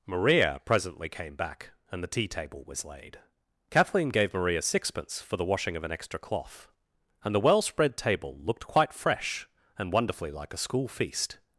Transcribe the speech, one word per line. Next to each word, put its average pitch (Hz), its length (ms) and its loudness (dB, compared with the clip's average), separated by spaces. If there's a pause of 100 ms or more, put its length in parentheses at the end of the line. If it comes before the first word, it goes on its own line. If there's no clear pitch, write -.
Maria 92 580 4
presently 87 420 0
came 78 280 -8
back 80 360 -8 (200)
and 90 120 -4
the 90 40 -6
tea 113 200 -2
table 71 380 -8
was 73 200 -8
laid. 73 340 -16 (500)
Kathleen 165 400 2
gave 104 240 4
Maria 90 280 2
sixpence - 600 -2
for - 160 -4
the 90 80 0
washing 92 320 0
of 80 60 -4
an 80 80 -4
extra - 280 -8
cloth, - 480 -6 (560)
and 104 120 0
the 104 40 6
well 147 220 6
spread 147 360 0
table 78 460 -2
looked 95 240 -4
quite - 260 4
fresh - 560 -4 (300)
and 92 140 -2
wonderfully 101 380 0
like 73 240 -10
a 98 60 -8
school - 280 -2
feast. - 520 -4 (180)